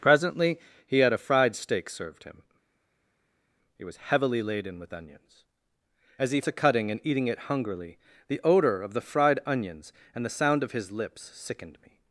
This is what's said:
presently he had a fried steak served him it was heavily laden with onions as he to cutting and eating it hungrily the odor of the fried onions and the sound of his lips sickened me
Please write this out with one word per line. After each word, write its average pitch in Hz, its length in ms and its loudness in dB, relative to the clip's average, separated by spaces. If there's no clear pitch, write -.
presently 160 580 4
he 135 140 2
had 123 140 6
a 110 40 0
fried 131 380 2
steak - 340 -6
served 82 340 -12
him - 180 -18
it 101 60 -14
was - 280 -10
heavily 127 320 0
laden 101 340 -6
with 87 160 -14
onions 80 500 -18
as 135 140 0
he 143 80 0
to 151 100 -4
cutting 117 400 2
and 107 120 -4
eating 135 260 -2
it - 180 -8
hungrily 98 500 -6
the - 160 -6
odor 151 400 4
of 101 100 -10
the 117 80 -2
fried 147 460 2
onions 95 460 -4
and 120 120 -6
the 113 40 -4
sound 147 360 0
of 113 80 -8
his 101 180 -4
lips 104 420 -8
sickened - 500 -12
me - 280 -20